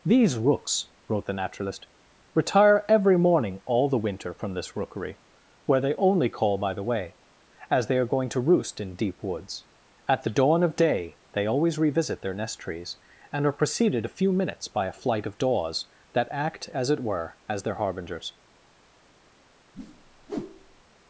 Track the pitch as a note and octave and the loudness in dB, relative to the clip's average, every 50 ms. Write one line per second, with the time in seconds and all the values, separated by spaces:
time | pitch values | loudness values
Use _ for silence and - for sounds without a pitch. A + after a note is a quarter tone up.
0 | _ D#3+ A3 C4 A#3+ E3+ B2+ A2+ A2 C3+ C#3+ - - - - - - - _ _ | _ 4 6 6 6 4 2 2 2 2 2 2 0 -4 -4 -4 -4 -8 _ _
1 | _ - A2+ G#2 G2 - G2 G2 F#2 F#2 - - G2+ G2 F#2+ - - _ _ _ | _ -4 -4 -2 -2 -4 -4 -4 -4 -6 -6 -6 -6 -6 -6 -8 -16 _ _ _
2 | _ _ _ _ _ _ _ E3 D#3+ - - G3 G#3 G#3 G#3 G3+ - - A3 G#3+ | _ _ _ _ _ _ _ -2 -2 2 4 6 6 6 6 4 4 4 2 4
3 | F#3+ G3 F#3 F3 F3 F3+ F3 D#3 A#2 G2 F#2 F#2+ _ - B2 A#2+ C#3 C#3 C3+ A#2 | 6 4 4 6 6 4 4 2 2 -2 -6 -8 _ 0 0 2 2 2 2 0
4 | G#2 G#2+ G2 F#2 - F2+ F2 - - G2+ F#2 F2+ - - - G#2+ F#2 - - G2+ | 0 -2 -4 -4 -8 -8 -8 -6 -6 -4 -4 -6 -6 -6 -6 -8 -8 -6 -6 -8
5 | F2+ E2 - _ _ _ _ _ _ _ _ _ _ - C#3 C3 B2+ C3+ - - | -8 -8 -8 _ _ _ _ _ _ _ _ _ _ 2 2 2 2 0 0 2
6 | G3 F#3+ G3+ F3+ C3+ A2+ - - A#2 G#2 G2+ G2 G#2 G2 F#2+ G2 G2 A2+ A#2+ G#2+ | 2 2 4 4 2 0 0 0 0 0 0 0 -2 -4 -4 -4 -4 -2 -2 -4
7 | F#2 E2 - _ _ _ _ _ _ _ _ - - - D3 C3 A#2 - C3 B2+ | -4 -8 -12 _ _ _ _ _ _ _ _ -20 -4 0 0 0 2 2 0 0
8 | B2+ A#2 C#3 C3 C3 B2 - C3 B2 D3+ F3+ D#3 - - - - G#2 F#2+ F#2 - | 2 2 0 -2 -2 -2 -2 -2 2 4 2 2 2 -4 -8 -8 -10 -10 -4 -2
9 | A2+ G2 F2+ - - G2 F2 E2 F#2+ - - - - _ _ _ _ _ _ _ | -4 -4 -2 -4 -6 -6 -6 -6 -8 -12 -14 -16 -16 _ _ _ _ _ _ _
10 | _ - C3+ - - C3 G#2 C#3+ C3 C#3+ D#3+ E3+ F3 E3 - - E3 D#3+ B2+ F#2+ | _ 0 0 0 0 -2 2 2 4 4 4 4 2 0 2 2 2 2 2 0
11 | F2 E2 - _ _ _ - G#2 G2+ G#2+ A#2 C#3 D#3+ E3+ D3+ D3+ D#3+ D3+ C3+ E3 | -4 -6 -12 _ _ _ -2 0 0 2 2 2 0 0 0 2 0 2 2 0
12 | D#3+ - G2 - - F#2+ F#2 G2 A2 - - - - - E2 E2+ F2 - - _ | -2 -2 -6 -4 -4 -6 -4 -4 -6 -6 -8 -10 -10 -10 -8 -8 -10 -12 -14 _
13 | _ - - - - - - C#3+ C#3+ D3 C#3 - D#3 C#3+ - - A#3 A3 C3+ A#2 | _ -20 -20 -20 -16 -10 -6 -2 -2 -2 0 0 -2 -2 2 2 2 2 2 0
14 | G#2 - - - F#3+ G3 F#3 F#3 F#3+ C3+ E2+ - - - - G#2+ G2 F#2+ - - | -2 -4 -2 0 0 2 2 2 0 -2 -4 -8 -14 -6 -4 -2 -2 -2 -6 -4
15 | - B2+ A2+ G#2+ G2+ A2 G2 _ C#3 C3 B2 G2+ E2 D#2+ D#2+ - - _ _ _ | -2 -2 -2 0 -2 -6 -4 _ 0 2 2 0 0 -2 -6 -6 -8 _ _ _
16 | _ _ - B2 A#2+ - - C#3 D3 D#3+ - - - - - C#3 B2+ B2+ D3+ - | _ _ -2 -2 -2 -2 -4 -4 -4 -4 -6 -8 -16 -8 -4 -4 0 0 0 0
17 | B2+ G#2+ G2 F2 E2 D#2+ - _ _ - G#2+ G2+ - A#2 G2 - G#2+ G2 F2 F#2 | 0 -2 -2 -2 -4 -6 -10 _ _ -8 -8 -4 -4 -6 -4 -2 -2 -4 -4 -6
18 | F2 E2+ F2 E2 - - - _ _ _ _ _ _ _ _ _ _ _ _ _ | -8 -8 -10 -10 -10 -12 -14 _ _ _ _ _ _ _ _ _ _ _ _ _
19 | _ _ _ _ _ _ _ _ _ _ _ _ _ _ _ - - - - - | _ _ _ _ _ _ _ _ _ _ _ _ _ _ _ -20 -20 -20 -20 -20
20 | - - _ - - - - - - - - - - - - _ _ _ _ _ | -20 -20 _ -20 -14 -10 -8 -8 -8 -10 -18 -20 -20 -20 -20 _ _ _ _ _
21 | _ | _